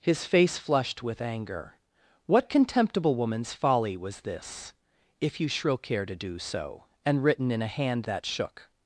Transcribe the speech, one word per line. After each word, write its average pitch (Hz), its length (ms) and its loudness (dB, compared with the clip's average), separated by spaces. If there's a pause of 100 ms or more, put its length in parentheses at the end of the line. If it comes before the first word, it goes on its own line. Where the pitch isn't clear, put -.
His 165 220 0
face 180 320 4
flushed - 460 0
with 117 180 -4
anger. 110 540 -6 (500)
What 220 240 4
contemptible 226 640 4
woman's 117 400 -2
folly 117 420 2
was 92 260 -10
this? - 520 -10 (460)
"If 147 200 -4
you 160 80 0
shrill 135 300 0
care 104 300 -4
to 95 80 -8
do 87 240 -8
so", - 460 -8 (200)
and 143 180 2
written 131 280 2
in 113 100 0
a 110 160 -6
hand 123 280 -2
that 101 200 -4
shook. - 460 -6 (140)